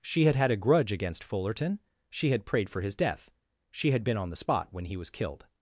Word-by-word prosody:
She 160 Hz, -1 st, +3 dB
had 155 Hz, -2 st, +6 dB
had 135 Hz, 0 st, +4 dB
a 115 Hz, -, +3 dB
grudge 135 Hz, -, +5 dB
against 95 Hz, -4 st, -3 dB
Fullerton, 110 Hz, -, -2 dB, 0.3 s
she 155 Hz, -4 st, 0 dB
had 115 Hz, -6 st, 0 dB
prayed 100 Hz, -, +1 dB
for -, -, -5 dB
his 100 Hz, 0 st, -2 dB
death, -, -, -1 dB, 0.4 s
she 150 Hz, -, +1 dB
had 125 Hz, -4 st, +1 dB
been 120 Hz, -3 st, +1 dB
on 95 Hz, -3 st, -4 dB
the 85 Hz, -, -5 dB
spot -, -, 0 dB
when 90 Hz, -1 st, -8 dB
he 95 Hz, +2 st, -7 dB
was 85 Hz, -4 st, -4 dB
killed. -, -, -7 dB
105 Hz, 245 wpm, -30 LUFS, 95-140 Hz, 0.4 s, had